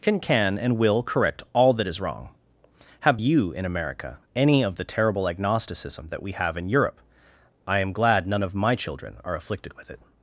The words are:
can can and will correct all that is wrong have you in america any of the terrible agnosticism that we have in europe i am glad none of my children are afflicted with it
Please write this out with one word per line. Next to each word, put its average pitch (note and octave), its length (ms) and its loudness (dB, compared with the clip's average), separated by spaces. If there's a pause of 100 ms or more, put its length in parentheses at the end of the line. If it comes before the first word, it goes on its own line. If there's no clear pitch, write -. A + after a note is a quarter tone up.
can G#3+ 180 2
can G#2 380 2
and B2 220 0
will A2+ 240 4
correct G2+ 400 0 (100)
all B2+ 200 6
that A2 140 -2
is F2+ 140 -6
wrong B1+ 280 -6 (720)
have B2 200 4
you A#2 320 2
in D#2+ 140 -6
america D2+ 540 -6 (160)
any C#3 280 4
of F#2+ 140 -2
the F2+ 80 -6
terrible G2+ 440 0
agnosticism F2+ 800 -4
that D#2+ 140 -8
we G2 80 -6
have E2+ 260 -2
in F2 120 -6
europe B2 320 0 (680)
i G2 140 2
am F#2+ 120 -2
glad G#2+ 340 2
none G2+ 160 0
of F#2 120 -4
my G#2+ 200 2
children - 500 -8
are E2+ 100 -4
afflicted - 380 -8
with - 180 -20
it C#2 80 -16 (240)